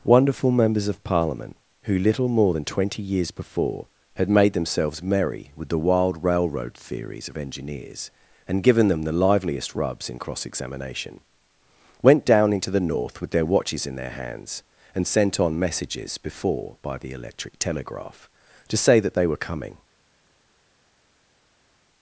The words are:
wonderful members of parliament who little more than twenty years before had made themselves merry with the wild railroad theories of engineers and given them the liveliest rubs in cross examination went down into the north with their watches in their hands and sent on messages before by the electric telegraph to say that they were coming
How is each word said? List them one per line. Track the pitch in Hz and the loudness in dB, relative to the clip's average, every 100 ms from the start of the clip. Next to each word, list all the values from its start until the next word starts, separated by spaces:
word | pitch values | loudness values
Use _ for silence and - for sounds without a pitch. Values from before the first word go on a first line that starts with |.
wonderful | - 123 139 127 131 | 6 6 6 0 0
members | 123 113 107 101 | 4 2 2 -2
of | 98 | -6
parliament | - 90 80 62 53 - _ _ | 0 0 0 -4 -10 -16 _ _
who | - 95 | -2 2
little | 98 107 127 | 2 2 0
more | 117 101 | 2 2
than | 80 | 0
twenty | 76 - 101 - | -4 -4 -4 -4
years | 98 95 85 | -4 -2 -2
before | - - - 71 50 - _ _ | -6 -8 -4 -2 -4 -12 _ _
had | - 95 | -4 2
made | 104 104 | 4 4
themselves | 98 82 - 78 76 | 2 -4 -2 -2 -4
merry | 90 98 80 55 52 71 | -2 -2 -2 -4 -14 -14
with | 73 | -4
the | 82 | -2
wild | 85 90 92 80 | 2 2 2 0
railroad | 87 87 87 69 60 | 0 0 0 -4 -8
theories | - - 58 55 52 - | -12 -12 -10 -10 -12 -12
of | 76 | -10
engineers | 71 67 69 69 - - - _ _ _ - | -10 -10 -10 -10 -12 -14 -16 _ _ _ -4
and | 95 | 4
given | 107 113 107 | 6 6 4
them | 80 | 2
the | 78 | 0
liveliest | 80 95 101 90 67 - - | 2 4 4 0 -6 -6 -6
rubs | 71 64 - | -6 -6 -10
in | 62 | -10
cross | - 64 - | -10 -10 -10
examination | - 65 67 67 62 - - _ _ _ _ _ _ _ _ | -10 -10 -8 -8 -10 -12 -16 _ _ _ _ _ _ _ _
went | 123 147 | 6 8
down | - 110 107 | 6 6 6
into | 101 - | 2 0
the | 95 | 0
north | 87 67 62 - | 0 -2 -4 -8
with | 87 | -2
their | 82 | 0
watches | 80 95 - 76 69 | 2 0 0 -6 -6
in | 65 | -8
their | 64 | -8
hands | 60 60 55 52 - _ _ _ | -10 -10 -12 -12 -16 _ _ _
and | 95 90 | -4 0
sent | 110 101 - | 2 2 2
on | 85 80 | 0 2
messages | 90 - 76 62 50 - | -2 -4 -8 -10 -10 -10
before | 78 - 98 69 50 - | -12 -4 -2 -2 -6 -10
by | 73 65 | -10 -8
the | 65 | -10
electric | 65 58 - - _ | -12 -12 -12 -14 _
telegraph | 98 78 - 50 50 - - _ _ _ _ | -4 -4 -6 -12 -12 -18 -20 _ _ _ _
to | 110 | 0
say | - 117 | 6 6
that | 95 | 4
they | - 87 | 0 0
were | 76 | 0
coming | - 80 52 50 _ _ _ _ _ _ _ _ _ _ _ _ _ _ _ _ _ _ _ _ _ _ | -4 -8 -8 -16 _ _ _ _ _ _ _ _ _ _ _ _ _ _ _ _ _ _ _ _ _ _